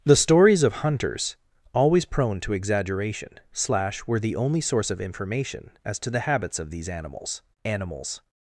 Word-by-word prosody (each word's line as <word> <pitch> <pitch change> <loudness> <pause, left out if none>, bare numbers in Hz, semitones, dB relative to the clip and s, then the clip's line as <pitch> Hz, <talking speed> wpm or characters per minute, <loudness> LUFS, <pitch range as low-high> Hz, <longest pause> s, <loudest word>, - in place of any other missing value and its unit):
The 145 -1 +9
stories 180 +4 +8
of - - +2
hunters, 150 -4 -1 0.4
always 155 +6 +5
prone 115 -9 -1
to 105 - -4
exaggeration, 100 +1 -3
slash 95 +1 -1
were 115 -1 0
the 110 0 -3
only 135 +7 0
source 110 -8 0
of 100 -3 -5
information 100 +8 -6 0.2
as - - -5
to - - -5
the - - -1
habits - - -1
of 80 0 -9
these 85 0 -9
animals 80 -5 -8 0.2
animals». 95 -6 -5
105 Hz, 165 wpm, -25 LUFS, 95-140 Hz, 0.4 s, The